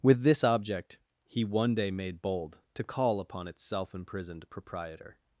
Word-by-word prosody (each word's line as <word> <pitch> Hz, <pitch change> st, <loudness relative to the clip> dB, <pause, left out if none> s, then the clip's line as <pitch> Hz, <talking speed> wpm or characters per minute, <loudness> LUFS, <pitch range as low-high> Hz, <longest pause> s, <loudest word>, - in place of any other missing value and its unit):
With 130 Hz, -1 st, +9 dB
this 155 Hz, 0 st, +7 dB
object 105 Hz, -5 st, +2 dB, 0.3 s
he 115 Hz, -, 0 dB
one 110 Hz, +2 st, +3 dB
day 100 Hz, -3 st, +1 dB
made 95 Hz, -3 st, -6 dB
bold 90 Hz, -6 st, -3 dB
to -, -, -4 dB
call 120 Hz, -6 st, +2 dB
upon 90 Hz, -2 st, -8 dB
its 85 Hz, -, -13 dB
self 95 Hz, -1 st, -4 dB
imprisoned 90 Hz, -3 st, -9 dB
proprietor. 80 Hz, -2 st, -10 dB
95 Hz, 165 wpm, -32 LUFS, 90-115 Hz, 0.3 s, With